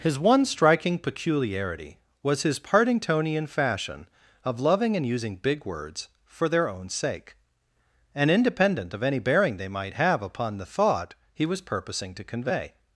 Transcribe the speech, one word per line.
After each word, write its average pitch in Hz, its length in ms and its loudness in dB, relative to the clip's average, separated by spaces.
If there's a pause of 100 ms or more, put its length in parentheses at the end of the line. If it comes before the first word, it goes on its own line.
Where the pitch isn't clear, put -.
His 151 160 0
one 240 280 4
striking 165 520 4
peculiarity 98 1000 -4 (240)
was 143 180 0
his 147 180 2
Partingtonian 160 880 2
fashion 101 600 -2 (340)
of 120 160 -2
loving 196 380 4
and 151 80 0
using 117 300 -2
big 143 280 -2
words 78 440 -10 (180)
for - 240 -2
their 165 180 2
own 92 220 -8
sake, - 460 -6 (800)
and 143 160 4
independent 185 640 2
of 101 80 -4
any 135 160 0
bearing 131 380 0
they 95 100 -6
might 98 260 -6
have 151 300 0
upon 104 340 -4
the 98 80 -8
thought 131 480 0 (220)
he 151 100 0
was 185 160 -4
purposing 95 540 -6
to 104 80 -12
convey. 123 500 -4 (220)